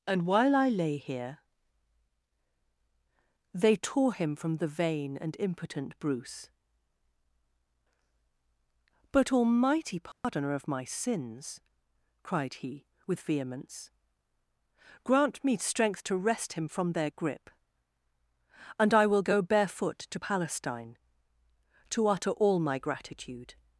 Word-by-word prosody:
And 190 -3 +1
while 225 +9 +5
I 265 -1 +5
lay 170 -10 0
here, 130 0 -8 2.1
they 220 +4 +5
tore 265 +3 +1
him 160 -5 -2
from 160 +1 -3
the 170 +1 -2
vain 150 -3 -3
and 160 +1 -7
impotent 165 -7 -6
Bruce! 140 -6 -6 2.6
But, 270 -1 +4
Almighty 245 - +3
pardoner 155 - -5
of 140 +3 -6
my 130 -3 -4
sins!" 140 - -5 0.6
cried 130 - -3
he, 135 +1 -11 0.2
with 180 -3 -3
vehemence, 135 -3 -6 1.1
"grant 275 +2 +3
me 265 -4 +3
strength 210 +1 +1
to 190 -2 -1
wrest 225 +4 0
him 160 -2 -5
from 175 +1 -2
their 160 -3 -1
grip, 150 -3 -6 1.3
and 215 0 +5
I 215 -1 +9
will 205 -1 +4
go 200 +2 +3
barefoot 205 0 +1
to - - -9
Palestine, 120 - -4 0.9
to 225 -2 +2
utter 195 -1 +1
all 200 -4 +3
my 140 -4 0
gratitude!" 125 -3 -9
175 Hz, 115 wpm, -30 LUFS, 145-215 Hz, 2.6 s, I